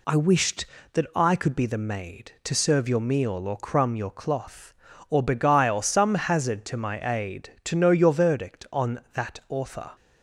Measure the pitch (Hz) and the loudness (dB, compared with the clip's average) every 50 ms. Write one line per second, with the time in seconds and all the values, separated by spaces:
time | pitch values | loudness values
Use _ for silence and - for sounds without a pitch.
0 | _ - 151 151 151 185 190 165 - - - - - - - - - _ _ 165 | _ 0 0 0 4 4 2 4 2 -2 -4 -8 -12 -12 -14 -20 -20 _ _ -4
1 | 156 - - 175 170 170 180 175 - 156 131 - 127 110 120 110 107 107 104 98 | -4 -2 0 2 2 2 2 2 0 -2 0 0 -2 -2 -2 -4 -4 -4 -6 -6
2 | 92 85 - - - - - _ _ - 143 - - - 151 139 123 123 123 113 | -8 -12 -16 -18 -20 -20 -20 _ _ -4 -2 -2 2 2 2 2 2 0 0 0
3 | 113 120 135 139 131 113 95 90 92 98 104 - - - - 147 131 123 117 110 | 0 0 0 0 0 -2 -2 -4 -4 -6 -6 -6 -8 -2 0 0 2 2 -2 -4
4 | 104 95 - - - 156 147 127 - - - - - - _ _ _ - - - | -4 -6 -8 -8 -4 -4 -4 -4 -4 -12 -20 -20 -20 -20 _ _ _ -20 -20 -20
5 | - _ 156 147 127 127 135 120 - 147 147 143 131 120 104 104 104 - - 196 | -8 _ 0 0 2 2 0 2 2 4 4 4 4 2 0 0 -2 0 2 2
6 | 208 214 214 175 - - 175 160 131 127 110 101 - - - 117 113 104 104 104 | 2 4 2 -2 0 0 0 0 0 -2 -4 -4 -6 -8 -8 -6 -6 -6 -6 -6
7 | - 123 120 113 104 98 92 98 - - - _ _ - 170 165 175 175 180 170 | -4 -4 -4 -4 -4 -6 -8 -12 -14 -18 -20 _ _ -4 0 4 4 6 6 6
8 | 170 165 147 156 175 170 151 120 95 - _ _ - - - 139 127 117 120 - | 6 4 6 6 2 2 2 0 -4 -12 _ _ -20 -6 -4 -2 -2 -2 -4 -6
9 | _ _ _ 131 117 - - - _ _ 143 135 131 - - - - - - _ | _ _ _ -8 -8 -8 -10 -18 _ _ -6 -6 -6 -6 -10 -14 -14 -14 -18 _
10 | _ _ _ _ | _ _ _ _